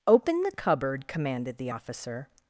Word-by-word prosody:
"Open 260 +11 +7
the 395 +1 +1
cupboard," 135 -5 +1
commanded 130 -5 -3
the 125 -1 -5
officer. 120 +2 -7
135 Hz, 145 wpm, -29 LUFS, 125-170 Hz, -, Open